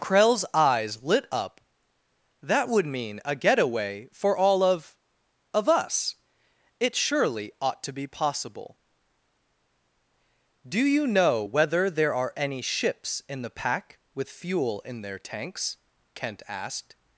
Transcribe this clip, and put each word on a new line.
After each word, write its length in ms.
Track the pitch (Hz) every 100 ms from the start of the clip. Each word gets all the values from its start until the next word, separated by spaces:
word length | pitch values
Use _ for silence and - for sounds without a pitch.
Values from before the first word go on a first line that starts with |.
Krell's 440 | - 196 220 240 185
eyes 520 | 156 151 120 110 110
lit 240 | 135 240 -
up. 300 | 123 95 _ _ _ _ _ _ _ _ _
"That 260 | 139 240 247
would 200 | 220 160
mean 340 | 131 113 104
a 120 | -
getaway 720 | 143 180 247 147 117 101 101 123
for 240 | - 202
all 280 | 190 190 196
of 340 | 185 180 - _ _ _ _ _ _
of 160 | 214 214
us! 460 | 330 - - - - _ _ _ _ _ _
It 160 | 240
surely 560 | - - 294 190 110 104 _
ought 220 | 135 -
to 100 | -
be 140 | 135 139
possible!" 720 | - 151 - 117 104 - - _ _ _ _ _ _ _ _ _ _ _ _ _ _ _ _ _ _ 127
"Do 160 | 185
you 220 | 277 285
know 380 | 294 196 175 117
whether 500 | 104 131 156 165 196
there 240 | 151 151
are 180 | 123 127 -
any 240 | 143 131
ships 640 | - - 220 - - - -
in 140 | 135
the 80 | 117
pack 480 | - 123 147 _ - _
with 160 | 135 135
fuel 500 | - 175 185 123 104
in 180 | - 120
their 180 | 101 98
tanks?" 600 | - 107 143 - - - _ _ _
Kent 280 | - 120 104 -
asked. 480 | 101 104 - _ - _